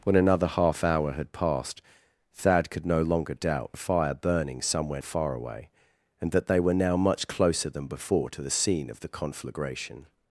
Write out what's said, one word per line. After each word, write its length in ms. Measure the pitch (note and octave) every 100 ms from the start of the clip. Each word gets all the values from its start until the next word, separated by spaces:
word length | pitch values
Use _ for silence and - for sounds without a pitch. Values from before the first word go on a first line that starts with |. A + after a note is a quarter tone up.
When 120 | -
another 320 | F#2+ F#2+ F#2 F2
half 360 | - F2 D#2
hour 280 | E2+ D#2+ D2+
had 180 | C#2+ D2
passed 500 | - E2+ C2+ - - _ _ _ _ _
Thad 360 | - G2 F2 E2
could 160 | -
no 160 | E2+ D#2+
longer 320 | D#2+ E2+ D2
doubt 420 | C#2 E2+ C#2+ A1
a 60 | -
fire 380 | - F2 D2+
burning 460 | C#2 F2 F2 C#2+ B1+
somewhere 400 | - E2 D2+ C#2
far 320 | - E2 D#2
away, 340 | B1 A#1+ A1 - _ _ _ _ _
and 100 | E2+
that 160 | F#2 -
they 120 | F#2
were 140 | F2+
now 240 | F#2 F#2 F2+
much 300 | F#2+ - -
closer 420 | - F2+ D#2+ D2+
than 180 | C#2+ C#2+
before 440 | C#2 - F#2+ B1+
to 100 | -
the 100 | C#2
scene 380 | - - E2+ C2
of 120 | A1+
the 80 | -
conflagration. 960 | - D2 C#2 C2 - C#2 B1+ - A#1+ C#2+ _ _